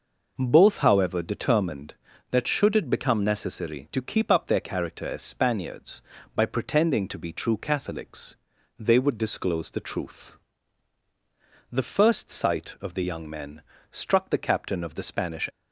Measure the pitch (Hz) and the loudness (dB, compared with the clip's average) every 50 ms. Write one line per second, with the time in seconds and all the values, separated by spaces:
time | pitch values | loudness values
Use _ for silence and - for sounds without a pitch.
0 | _ _ _ _ _ _ _ - 131 120 127 165 185 214 - - - 127 104 98 | _ _ _ _ _ _ _ -4 0 6 8 8 8 8 4 4 4 4 6 6
1 | 95 87 90 90 85 85 104 - - - 120 107 95 85 76 69 73 78 - _ | 4 2 0 -4 -2 -2 -6 -4 2 2 2 2 2 0 -6 -8 -12 -14 -18 _
2 | _ _ - - _ _ - 127 120 - - - 202 214 196 214 165 131 127 - | _ _ -20 -20 _ _ -2 0 0 0 0 2 2 2 2 2 0 0 -2 0
3 | - 139 117 107 101 104 104 - - 95 - - 90 78 78 69 67 _ - 135 | 2 0 0 2 2 0 0 0 -2 -6 -4 -4 -6 -6 -6 -10 -10 _ -6 -6
4 | - - - 113 107 - 190 - _ - 110 95 - - 104 92 87 82 _ - | -6 0 -2 -2 2 2 2 0 _ 0 0 0 0 -2 -4 -2 -4 -4 _ -8
5 | 87 71 65 76 - - - _ 131 123 117 101 85 69 50 50 _ - - - | -6 -6 -6 -6 -8 -8 -2 _ 0 0 0 -2 -4 -6 -10 -12 _ -16 -18 -18
6 | _ _ - - - _ _ - 113 - - 120 110 - - 151 165 165 143 110 | _ _ -20 -20 -20 _ _ 0 0 0 0 -6 -4 0 2 2 2 4 2 0
7 | 98 95 - 87 82 85 80 - - 117 113 - - - 151 143 - - 80 69 | 0 -2 -6 -8 -8 -8 -8 -4 -2 -2 -2 -2 0 -2 -2 -2 -2 -6 -8 -8
8 | - _ - - - - - _ _ _ _ _ _ _ _ - 110 107 117 127 | -10 _ -14 -14 -14 -14 -18 _ _ _ _ _ _ _ _ -4 2 4 4 4
9 | 131 143 123 101 113 107 - - - 92 85 82 82 - - 107 - - - 90 | 4 0 -2 0 -4 -4 -4 -4 -2 -2 -2 -2 -4 -6 -8 -8 -8 -4 -4 -4
10 | 71 - - - - - - _ _ _ _ _ _ _ _ _ _ _ _ _ | -6 -6 -12 -20 -20 -20 -20 _ _ _ _ _ _ _ _ _ _ _ _ _
11 | _ _ _ _ _ _ _ _ _ _ _ _ _ _ 120 123 127 - - - | _ _ _ _ _ _ _ _ _ _ _ _ _ _ -4 -4 -4 -2 2 4
12 | 208 226 226 - - - - - - 92 85 82 - - - _ - 92 82 95 | 4 4 4 2 -4 -4 -4 0 0 0 0 0 -4 -10 -14 _ -10 -6 -4 -2
13 | 90 90 85 82 80 78 78 76 73 71 76 78 _ _ - - _ _ - - | -2 -2 -4 -6 -8 -8 -8 -10 -10 -10 -14 -18 _ _ -20 -20 _ _ -8 -8
14 | - - - 185 - _ - - - - 101 87 - - 101 90 85 82 - - | 0 2 0 0 2 _ -4 -2 2 0 0 0 0 -4 -4 -4 -4 -6 -6 -6
15 | 92 - - - 92 85 82 - - - _ _ _ _ | -8 -4 -4 -4 -4 -4 -4 -6 -8 -8 _ _ _ _